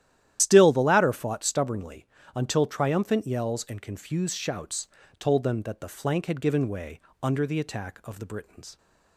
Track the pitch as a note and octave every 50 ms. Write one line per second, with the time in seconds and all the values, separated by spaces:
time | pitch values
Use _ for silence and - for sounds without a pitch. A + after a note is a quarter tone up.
0 | _ _ _ _ _ _ _ - - - G3 G3 F#3+ E3 B2+ C3 B2+ D3 F3 G#3+
1 | G3 C3+ A#2 - - A2+ A2+ - - - - D3 C#3 B2 A2 G#2 F2+ D#2 C#2+ -
2 | _ _ _ - - - - B2 B2+ - - D#3 D3 - - - C#3+ C#3 D3+ F#3
3 | G3+ - A3 A3 G#3+ C3 B2 A#2+ A#2 A#2 A#2 A#2 - - A2+ G2+ - - G2+ F2+
4 | - - D3+ E3+ F#3 E3+ - - - - B2+ F#2+ D#2 - - - - _ _ -
5 | - - - _ - D3 C#3+ C3+ B2+ B2+ A#2+ A2+ G#2+ A2+ G#2+ _ - - - -
6 | - C#3 D3 F3 E3+ - E3 C3+ D3 D3+ C#3+ D3 C3+ A2 G2+ F#2 E2+ D2 D2+ -
7 | _ _ _ _ - C3 C3+ C3+ D3 C#3 D#3 D#3 D3+ - - A#2 F#2+ F#2 - -
8 | - - G#2 G2+ A2+ F#2 G#2+ G#2 - _ - - - - - _ _ _ _ _
9 | _ _ _